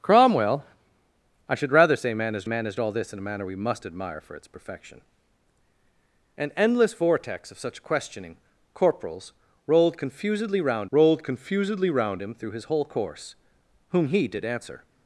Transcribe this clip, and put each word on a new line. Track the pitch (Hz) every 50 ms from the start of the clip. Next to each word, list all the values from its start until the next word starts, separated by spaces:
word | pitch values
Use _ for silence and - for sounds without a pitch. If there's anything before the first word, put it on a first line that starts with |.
Cromwell, | - - 202 233 262 262 208 127 107 104 127 143 - - _ _ _ _ _ _ _ _ _ _ _ _ _ _ _
I | - 139
should | - 147 131
rather | 135 156 170 160 143
say, | - - 123 110
managed | 110 110 113 110 104 -
managed | 113 113 117 110 110 95 123
all | 117 107
this | 101 113 110 -
in | - 98
a |
manner | 98 101 104 101 98
we | 92 95
must | 95 104 120 113 - -
admire | 98 82 90 95 90 80 78
for | - _ 87
its | - -
perfection. | - - 87 _ - 95 85 - - - - _ _ _ _ _ _ _ _ _ _ _ _ _ _ _ _ _ _ _ _ _ _ _ _ _ _ _
An | - 147 147 -
endless | - 202 233 240 240 233 208 -
vortex | - 170 170 165 - - 120 95 87 - -
of | 98 -
such | - - - -
questioning | _ - 160 139 - - - 107 92 82 82 _ _ _ _ _ _ _ _
"corporals" | - 185 170 - - - 85 80 92 - - _ _ _ _ _ _ _
rolled | - 156 165 170 170 160
confusedly | - - 131 - - - 208 214 202 226 208 196 196
round | 160 135 117 110 101 95
rolled | 135 147 156 160 160 156 -
confusedly | - 131 - - - 190 202 202 190 220 190 185 180
round | 151 127 110 104 98 92
him | 101 101 113
through | _ 113 107
his | 104 113 -
whole | - 156 151 139
course; | - - 123 104 82 73 - - - - _ _ _ _ _ _ _ _ _ _ _
whom | - 180 160 131
he | 156 143 131
did | 104 98 101 98
answer. | 113 120 117 - - 67 - _ _ _ _ _